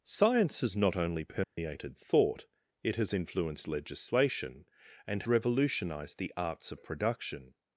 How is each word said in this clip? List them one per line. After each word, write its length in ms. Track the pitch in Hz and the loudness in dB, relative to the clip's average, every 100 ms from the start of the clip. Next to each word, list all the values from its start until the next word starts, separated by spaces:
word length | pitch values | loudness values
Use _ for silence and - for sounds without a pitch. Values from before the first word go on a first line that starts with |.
Science 580 | - - 214 247 180 - | -4 4 6 6 2 2
has 140 | 120 | -2
not 200 | 98 101 | 4 2
only 280 | 90 85 82 | 4 0 -2
permeated 760 | 80 - 95 - 82 73 71 - | -4 -4 -4 -4 -8 -6 -10 -12
thought; 480 | - 160 85 - - _ _ _ | 2 4 4 0 -14 _ _ _
it 120 | 110 107 | -4 0
has 160 | 104 | 0
influenced 560 | 98 82 - 82 73 - | 0 -2 -2 -2 -4 -4
legislation 960 | 76 73 - - 123 143 - 67 65 - _ - - - | -6 -6 -8 0 2 2 0 -8 -12 -20 _ -20 -18 -6
and 180 | 101 117 | -4 2
revolutionized 920 | 117 123 123 143 - 90 76 76 - | 2 2 2 0 0 -4 -6 -8 -6
the 140 | 92 - | -6 -4
arts 340 | 85 78 - | -4 -6 -10
of 140 | 80 | -12
production. 680 | - 76 107 120 - 73 65 _ _ | -10 -2 -2 -2 -8 -10 -14 _ _